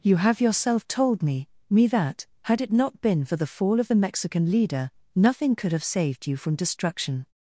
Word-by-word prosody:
"You 200 -3 +5
have 220 +7 +2
yourself 235 -1 +2
told 250 -6 +1
me 140 -3 -2 0.2
me 215 +3 +6
that, 215 - -1 0.2
had 230 +1 +1
it 260 -3 -5
not 255 +4 +1
been 190 -10 +1
for 135 +5 -3
the 160 -1 -3
fall 200 - 0
of 245 - -1
the 220 -4 +4
Mexican 175 -3 -1
leader, 150 -12 0 0.2
nothing 245 +6 +3
could 185 -6 -3
have 160 -1 -2
saved 150 -10 -2
you 140 -2 -3
from 155 +2 -3
destruction. 160 -6 -3
190 Hz, 200 wpm, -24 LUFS, 155-230 Hz, 0.2 s, me